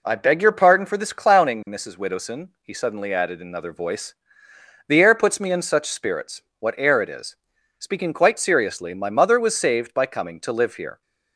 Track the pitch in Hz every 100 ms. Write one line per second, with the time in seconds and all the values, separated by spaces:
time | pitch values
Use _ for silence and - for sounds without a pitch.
0 | - 110 131 160 214 208 180 190 196 208
1 | 208 - 220 196 151 113 101 101 110 90
2 | 98 101 - 123 185 _ - 95 123 104
3 | 101 92 87 90 90 87 85 80 85 104
4 | - _ _ _ _ - - _ - 151
5 | 202 220 - - 190 180 165 151 - -
6 | 107 80 - - _ _ 110 - 139 127
7 | 87 65 - _ _ _ _ _ - 196
8 | 170 - 180 226 - 160 98 - 87 92
9 | 101 113 190 240 226 220 160 117 117 -
10 | 135 117 87 82 - 117 117 - 80 -
11 | _ _ _